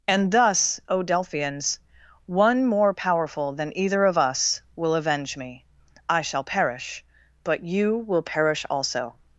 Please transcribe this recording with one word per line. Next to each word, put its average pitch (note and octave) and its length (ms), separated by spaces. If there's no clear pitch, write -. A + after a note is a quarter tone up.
And G3 240
thus, A3 480
O F#3 140
Delphians, D3+ 720
one A3 400
more G#3 280
powerful D#3+ 580
than D3+ 260
either G3 280
of F3+ 120
us C3+ 440
will D#3+ 200
avenge D3 420
me. B2+ 280
I E3 120
shall C#3 220
perish; C3+ 640
but D#3+ 180
you G#3 360
will G3+ 240
perish D#3 480
also." B2+ 460